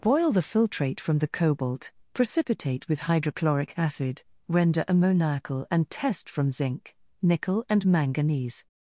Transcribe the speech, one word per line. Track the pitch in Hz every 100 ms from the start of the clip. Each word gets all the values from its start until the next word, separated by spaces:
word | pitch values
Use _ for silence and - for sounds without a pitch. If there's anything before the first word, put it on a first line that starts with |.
Boil | 214 294 339
the | 202
filtrate | - 214 226 - 135 -
from | - 151
the | 151
cobalt, | - 160 147 127 127 - - -
precipitate | - 247 - - 233 139 127 -
with | 151
hydrochloric | - 165 151 - 160 143 143 -
acid, | 160 - 131 131 _ - -
render | 175 170 160 -
ammoniacal, | 180 185 185 160 143 - 135 -
and | 170 156
test | - 277 - -
from | - 139
zinc, | 127 135 127 - _ - _
nickel, | 175 170 - 196 -
and | 208
manganese. | 190 175 139 131 151 143 123 - _ _